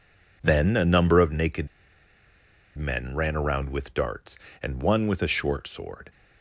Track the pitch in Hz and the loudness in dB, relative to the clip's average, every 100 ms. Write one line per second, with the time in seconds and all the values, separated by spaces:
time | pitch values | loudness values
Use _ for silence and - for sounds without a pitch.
0 | _ _ _ _ 80 76 82 117 85 87 | _ _ _ _ 2 4 4 2 4 4
1 | 85 87 82 76 80 - 73 _ _ _ | 6 6 4 2 -2 -2 -10 _ _ _
2 | _ _ _ _ _ _ _ - 73 62 | _ _ _ _ _ _ _ -8 -6 -6
3 | 64 69 78 76 73 67 69 69 - - | -4 -2 -2 0 -2 -2 -2 -6 -4 -4
4 | 60 50 - - - - - 64 76 110 | -4 -6 -14 -16 -20 -12 -8 -2 0 2
5 | 107 90 82 - 71 71 - - 50 - | 0 0 0 0 0 -4 -6 -10 -10 -14
6 | - _ _ _ | -20 _ _ _